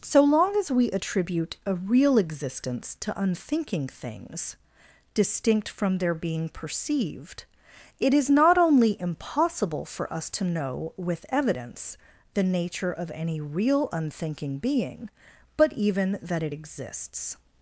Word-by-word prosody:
So 280 Hz, -2 st, +7 dB
long 325 Hz, +7 st, +5 dB
as 390 Hz, -8 st, 0 dB
we 250 Hz, -2 st, +4 dB
attribute 180 Hz, -3 st, -2 dB
a 195 Hz, -1 st, 0 dB
real 245 Hz, +9 st, +4 dB
existence 140 Hz, -, -2 dB
to 210 Hz, -1 st, -4 dB
unthinking 195 Hz, -, -2 dB
things, 120 Hz, -4 st, -8 dB, 0.6 s
distinct 215 Hz, +1 st, +2 dB
from 190 Hz, -3 st, -1 dB
their 175 Hz, -2 st, +1 dB
being 160 Hz, 0 st, -4 dB
perceived, 205 Hz, -, -4 dB, 0.5 s
it 270 Hz, -, +4 dB
is 285 Hz, -1 st, +4 dB
not 310 Hz, +5 st, +8 dB
only 270 Hz, -, +6 dB
impossible 195 Hz, -, -1 dB
for -, -, -6 dB
us 160 Hz, -1 st, -5 dB
to 200 Hz, -, -2 dB
know 160 Hz, -4 st, -3 dB
with 175 Hz, -2 st, -4 dB
evidence 225 Hz, -, -2 dB, 0.4 s
the 200 Hz, -, +2 dB
nature 180 Hz, -1 st, -1 dB
of 170 Hz, -2 st, -7 dB
any 160 Hz, 0 st, -4 dB
real 220 Hz, -, +1 dB
unthinking 155 Hz, -3 st, -5 dB
being, 245 Hz, -, -2 dB, 0.5 s
but 310 Hz, 0 st, +6 dB
even 200 Hz, -2 st, +1 dB
that 170 Hz, -3 st, -3 dB
it 150 Hz, -2 st, -3 dB
exists. 150 Hz, +1 st, -8 dB
185 Hz, 135 wpm, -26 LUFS, 160-255 Hz, 0.6 s, not